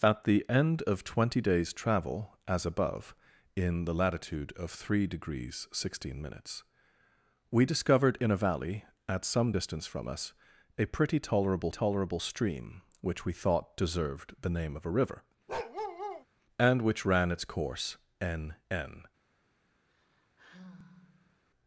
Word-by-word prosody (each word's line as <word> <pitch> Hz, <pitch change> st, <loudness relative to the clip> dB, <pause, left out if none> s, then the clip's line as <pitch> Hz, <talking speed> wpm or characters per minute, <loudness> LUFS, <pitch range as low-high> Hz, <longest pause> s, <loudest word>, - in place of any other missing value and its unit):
At 105 Hz, 0 st, +6 dB
the 105 Hz, -2 st, +5 dB
end 150 Hz, +6 st, +5 dB
of 95 Hz, -2 st, 0 dB
twenty 120 Hz, +4 st, +2 dB
days' 90 Hz, -6 st, +3 dB
travel, 105 Hz, -2 st, -1 dB
as 90 Hz, -3 st, 0 dB
above, 85 Hz, -, -2 dB, 0.4 s
in 85 Hz, -2 st, 0 dB
the 85 Hz, -, -1 dB
latitude 85 Hz, -4 st, -1 dB
of -, -, -8 dB
three 105 Hz, -1 st, +1 dB
degrees 75 Hz, -8 st, -6 dB
sixteen 65 Hz, +1 st, -4 dB
minutes, 75 Hz, -2 st, -9 dB, 0.9 s
we 120 Hz, +2 st, +7 dB
discovered 135 Hz, -4 st, +5 dB
in 120 Hz, -4 st, +3 dB
a 100 Hz, -, +4 dB
valley, 95 Hz, +1 st, -1 dB, 0.2 s
at 95 Hz, 0 st, -2 dB
some 120 Hz, -2 st, +3 dB
distance 90 Hz, -5 st, -2 dB
from -, -, -7 dB
us, -, -, -5 dB, 0.4 s
a -, -, +3 dB
pretty 155 Hz, 0 st, +2 dB
tolerable 95 Hz, -, +1 dB
tolerable 95 Hz, -3 st, 0 dB
stream, -, -, -3 dB, 0.2 s
which -, -, -4 dB
we -, -, 0 dB
thought -, -, 0 dB
deserved 80 Hz, -6 st, -2 dB
the 90 Hz, -, -1 dB
name 80 Hz, -4 st, -3 dB
of 75 Hz, -, -12 dB
a -, -, -2 dB
river, -, -, +1 dB, 1.4 s
and 125 Hz, 0 st, +7 dB
which 110 Hz, -2 st, +1 dB
ran 90 Hz, -2 st, +5 dB
its 85 Hz, -, -2 dB
course -, -, -3 dB, 0.2 s
N 80 Hz, -3 st, -4 dB
N. -, -, -5 dB
95 Hz, 135 wpm, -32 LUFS, 85-110 Hz, 1.4 s, we